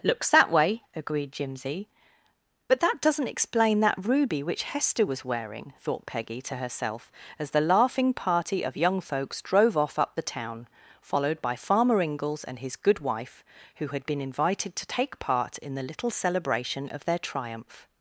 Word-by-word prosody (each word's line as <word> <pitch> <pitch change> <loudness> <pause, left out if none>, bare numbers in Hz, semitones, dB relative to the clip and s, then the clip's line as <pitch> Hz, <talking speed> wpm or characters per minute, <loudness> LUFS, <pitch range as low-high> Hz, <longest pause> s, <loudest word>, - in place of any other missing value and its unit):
"Looks 475 +1 +2
that 315 - +9
way," 170 +8 +4
agreed 150 -3 -4
Jimsy. 135 +7 -6 0.8
"But - - +5
that 340 -4 +2
doesn't 300 -4 +3
explain 220 -2 +3
that 210 -3 +3
ruby 250 - +2
which 170 +5 -2
Hester 285 -6 +2
was 135 -8 -4
wearing," 115 +2 -6
thought - - -5
Peggy 115 0 -6
to 135 +1 -7
herself 125 -2 -5 0.3
as 150 -2 -5
the 150 - +3
laughing 250 - +4
party 180 0 0
of - - -4
young 180 +4 +2
folks 135 -3 -5
drove 210 +4 +5
off 150 0 +1
up - - 0
the 165 - -3
town, 115 -4 -7 0.3
followed 145 +3 -1
by 125 -1 -1
Farmer 220 - +3
Ingalls 150 -3 -2
and 125 -1 -10
his 130 0 -7
good 205 -3 +3
wife, 125 -3 -5 0.3
who 150 - -4
had 140 0 -6
been 150 -2 -2
invited 150 +8 -1
to - - -4
take 255 +3 -2
part 125 -1 -1
in 140 - -10
the 135 0 -5
little 160 - -4
celebration 140 - -1
of 145 - -10
their 170 0 +1
triumph. 115 -8 -8
150 Hz, 175 wpm, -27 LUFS, 130-205 Hz, 0.8 s, that